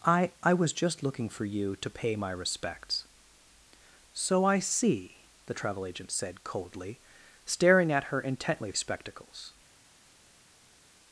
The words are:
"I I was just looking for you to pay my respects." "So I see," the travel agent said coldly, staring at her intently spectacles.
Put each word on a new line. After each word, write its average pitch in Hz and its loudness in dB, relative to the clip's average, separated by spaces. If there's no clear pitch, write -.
"I 175 4
I 175 6
was 175 4
just 170 -2
looking 123 -2
for - -6
you 101 -2
to - -8
pay 113 -2
my 101 -2
respects." - -6
"So 185 2
I 196 4
see," 127 0
the - -6
travel 98 -4
agent 92 -10
said 90 -6
coldly, 92 -8
staring 180 6
at 139 2
her 139 -2
intently 131 -4
spectacles. - -8